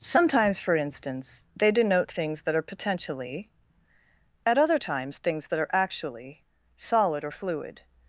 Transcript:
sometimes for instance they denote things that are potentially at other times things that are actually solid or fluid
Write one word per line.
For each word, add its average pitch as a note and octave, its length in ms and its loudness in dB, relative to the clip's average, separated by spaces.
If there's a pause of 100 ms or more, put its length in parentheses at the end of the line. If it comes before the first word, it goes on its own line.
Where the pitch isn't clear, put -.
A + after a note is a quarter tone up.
sometimes A#3+ 560 4
for F3 160 0
instance C#3+ 680 -4 (100)
they G#3+ 160 4
denote G#3 380 2
things D#3 320 -4
that D#3 140 -2
are D#3+ 80 0
potentially E3+ 880 -6 (960)
at A#3 100 4
other D#4 220 4
times C#3 400 -4
things D#3 300 -2
that D#3+ 100 0
are D#3 120 -2
actually C#3+ 720 -4 (320)
solid F3 480 2
or D3 60 -6
fluid D#3+ 540 -8 (280)